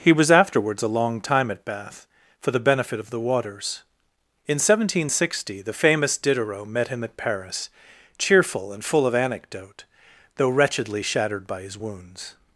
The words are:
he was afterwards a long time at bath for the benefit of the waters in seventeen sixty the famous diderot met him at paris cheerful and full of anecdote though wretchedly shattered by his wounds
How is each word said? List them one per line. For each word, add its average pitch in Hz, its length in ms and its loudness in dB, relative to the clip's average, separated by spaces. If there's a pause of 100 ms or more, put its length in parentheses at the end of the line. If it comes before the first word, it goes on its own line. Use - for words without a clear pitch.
he 165 100 8
was 156 180 4
afterwards 113 500 4
a 117 60 -2
long 117 340 0
time 131 300 0
at 95 120 -10
bath 101 440 -12 (340)
for - 80 -2
the 123 100 -2
benefit 127 400 0
of 107 120 -12
the 120 80 -6
waters 113 640 -4 (640)
in 147 100 -2
seventeen 190 540 2
sixty 120 520 -4
the 104 120 -8
famous 156 420 4
diderot 107 540 -2
met 117 180 -2
him 120 160 -8
at 113 140 -12
paris 95 500 -6 (500)
cheerful 120 540 2
and 101 140 -12
full 147 200 2
of 120 80 0
anecdote 120 720 -4 (540)
though 135 100 2
wretchedly 127 560 0
shattered 104 420 -2
by 95 180 -8
his 98 140 -14
wounds 95 600 -14 (180)